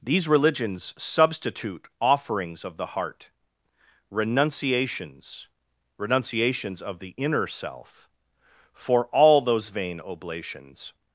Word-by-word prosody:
These 180 -3 +1
religions 145 - +2
substitute 160 - 0
offerings 100 - 0
of - - -10
the - - -7
heart, - - -6 0.8
renunciations 125 - -1 0.5
renunciations 120 -3 0
of 95 -3 -9
the 95 -1 -14
inner 150 +3 0
self, - - -9 0.6
for 120 -1 +1
all 150 -1 +8
those 115 -4 0
vain 90 -4 -5
oblations. 70 -3 -11
120 Hz, 95 wpm, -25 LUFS, 95-140 Hz, 0.8 s, all